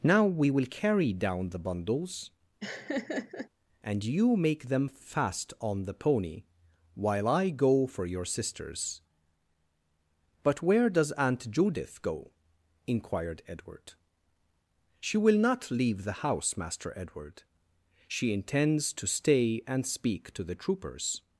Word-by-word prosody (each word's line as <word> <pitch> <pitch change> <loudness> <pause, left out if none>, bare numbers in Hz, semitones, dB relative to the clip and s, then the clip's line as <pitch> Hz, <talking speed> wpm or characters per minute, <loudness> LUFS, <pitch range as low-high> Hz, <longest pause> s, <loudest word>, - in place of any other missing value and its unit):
"Now 210 +1 +7
we 160 -8 +3
will 135 -1 +3
carry 185 - +2
down 90 -1 -2
the 90 - -8
bundles, 95 - -4 1.5
and 105 -1 -3
you 215 - +4
make 155 - +1
them 135 +1 +1
fast 135 0 -4
on 100 -3 -3
the 100 0 -7
pony 110 - 0 0.5
while 105 +2 0
I 190 +9 +3
go 135 -3 +4
for 100 -8 -6
your 90 0 -5
sisters." 85 -1 -4 1.4
"But 145 +2 +2
where 220 +7 +5
does 160 -6 +3
aunt 125 -4 0
Judith 180 - 0
go?" - - -6 0.6
inquired 85 -8 -3
Edward. - - -15 1.1
"She 215 - -1
will 215 0 +6
not 245 - +2
leave 120 -5 0
the 105 -4 -5
house, - - 0
Master - - -6
Edward; 75 +3 -13 0.6
she 120 -4 0
intends 145 +8 +1
to - - -7
stay 120 -6 +3
and 130 -1 -1
speak 120 -7 -3
to - - -6
the 90 +1 -8
troopers." 190 0 -3
130 Hz, 130 wpm, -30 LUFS, 100-155 Hz, 1.5 s, Now